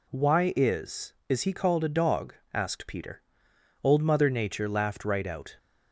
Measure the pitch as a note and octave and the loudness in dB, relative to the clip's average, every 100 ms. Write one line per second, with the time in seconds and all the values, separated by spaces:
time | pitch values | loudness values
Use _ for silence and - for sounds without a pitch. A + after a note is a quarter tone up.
0 | _ C3 C#3+ E3 F3+ - B2+ F2 - - | _ -2 2 4 2 2 2 0 -6 -12
1 | - _ _ B2+ F#3+ F#3 F#3 E3+ D#3 D#3 | -14 _ _ -2 -2 0 0 2 0 0
2 | D#3+ F2 - - _ - F#2 - - F#2 | 2 0 -4 -16 _ -6 -6 -8 -8 -10
3 | - - _ _ _ _ _ _ C3+ D3+ | -10 -16 _ _ _ _ _ _ 4 4
4 | D#3 D3+ C#3+ B2+ G#2 - G#2 G#2 G#2 - | 4 4 4 2 -4 -2 -2 0 -2 -2
5 | G#2 G2+ F#2 D#2+ C#2+ - _ _ _ | -2 -2 -2 -8 -12 -20 _ _ _